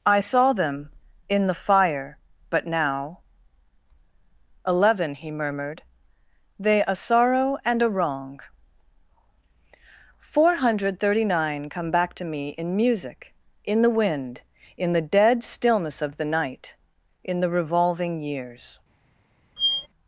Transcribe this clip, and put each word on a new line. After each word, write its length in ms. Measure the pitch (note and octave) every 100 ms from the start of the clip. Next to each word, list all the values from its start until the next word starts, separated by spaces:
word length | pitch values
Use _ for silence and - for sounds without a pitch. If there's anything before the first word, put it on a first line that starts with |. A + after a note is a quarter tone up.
I 140 | - G3+
saw 360 | G3+ B3 C4
them, 400 | A3 D#3 C#3+ D3+ - - _ -
in 200 | G3+ F#3+
the 120 | E3+
fire, 600 | - G3 F#3 C#3+ C#3 - _ _ -
but 160 | E3
now, 540 | E3+ E3 D3+ C#3 C#3+ F3+ _ _ _ _ _ _ _ _ _ _ _ _ _ -
eleven 500 | - F3+ G#3 G#3 D#3
he 140 | C#3+ D#3+
murmured." 540 | D3+ D3 C#3+ C#3+ D#3+ - _ _ _ _ _ _ -
They 260 | G3+ G#3+ G3
A 80 |
SORROW 640 | F#3+ - A#3 B3 B3+ C4+ C#4
AND 180 | A#3 A#3
A 60 | A#3
WRONG. 500 | F#3+ E3 C3+ C3+ C#3 - _ _ _ _ _ _ _ _ _ _ _ _ - - - _ _
Four 380 | - D4 E4
hundred 460 | E4 B3+ G#3+ G3 F#3
thirty 400 | G3+ G#3+ G#3+ E3+
nine 280 | D#3 D3 D3
come 220 | F#3 E3+
back 220 | E3+ F3+
to 120 | -
me 260 | E3+ D3+ C#3+
in 260 | - E3+ F#3+
music, 580 | B3 A3 B2+ - - _ _ _
in 160 | - A3
the 100 | A#3
wind, 500 | A3+ G#3 D3 B2+ B2 _ _ - -
in 160 | F3
the 80 | E3+
dead 420 | D#3 G3 G#3+ A#3+
stillness 580 | - - A#3+ A3 D#3+ -
of 140 | D3
the 160 | D3 D3+
night, 460 | D#3+ C#3+ - - _ _ _ _ _
in 160 | - F3+
the 80 | F3
revolving 720 | F3 D#3 E3+ F3 E3+ F3 E3
years." 580 | D3 C#3 B2 A#2+ - - _ _ _ _ _ _ _ - G5+ G5+ C6+ _